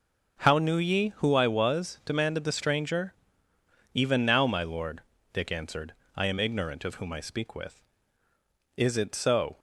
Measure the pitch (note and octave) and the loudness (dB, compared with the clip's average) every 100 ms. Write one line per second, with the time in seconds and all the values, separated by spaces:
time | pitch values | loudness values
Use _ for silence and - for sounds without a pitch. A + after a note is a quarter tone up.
0 | _ _ _ _ C#3+ D3 D#3+ E3+ F3 F#3+ | _ _ _ _ 4 6 4 0 0 0
1 | G#3 - D3 C#3 B2 A2 A2+ D#3 F3+ - | 0 0 2 4 4 2 2 0 -6 -10
2 | - D3+ D3+ D#3+ D3+ - D3+ D3 D3+ E3+ | -4 -2 0 -2 -4 -2 -2 -2 -2 -4
3 | F#3 _ _ _ _ _ _ _ _ B2 | -6 _ _ _ _ _ _ _ _ -2
4 | C3 B2+ A#2 B2 C3+ F#2 E2 E2 D#2+ D#2 | 2 2 4 4 4 0 -2 -4 -6 -8
5 | _ _ _ - E2+ E2+ D#2 E2+ D#2 - | _ _ _ -6 -4 -6 -6 -8 -10 -16
6 | _ - G2 F#2+ A2 A2+ E2 D2 F#2 - | _ -4 -2 0 -2 -2 -4 -6 -8 -8
7 | F2 D#2+ - A2+ A2 - F2 - _ _ | -8 -8 -8 -8 -8 -10 -14 -16 _ _
8 | _ _ _ _ _ _ _ - B2 A#2 | _ _ _ _ _ _ _ 0 0 2
9 | G2+ - C3 A#2 D2 - | -2 0 2 2 0 -6